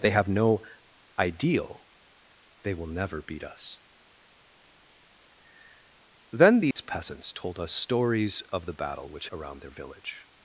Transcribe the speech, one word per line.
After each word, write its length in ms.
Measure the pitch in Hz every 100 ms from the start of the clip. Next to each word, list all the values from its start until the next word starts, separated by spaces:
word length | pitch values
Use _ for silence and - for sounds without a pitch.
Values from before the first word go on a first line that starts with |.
They 80 | 104
have 180 | 104 101
no 360 | 98 113 107 - - - - - -
Ideal, 680 | 90 85 165 127 73 - - - - - - - - -
they 100 | 104
will 140 | 87 82
never 340 | 82 95 80
beat 220 | - 78
us!" 340 | 73 - - - - - - - - - - - - - - - - - - - - - - - - - - - -
Then 300 | 117 185 240
these 200 | 156 -
peasants 540 | - 87 - 71 -
told 260 | - 92 90
us 120 | 82
stories 680 | - - 123 120 113 107 - -
of 120 | 95
the 160 | 85 76
battle 300 | 71 69 69
which 180 | 73 -
around 300 | 85 73 71
their 80 | 69
village. 580 | 71 69 67 - - - -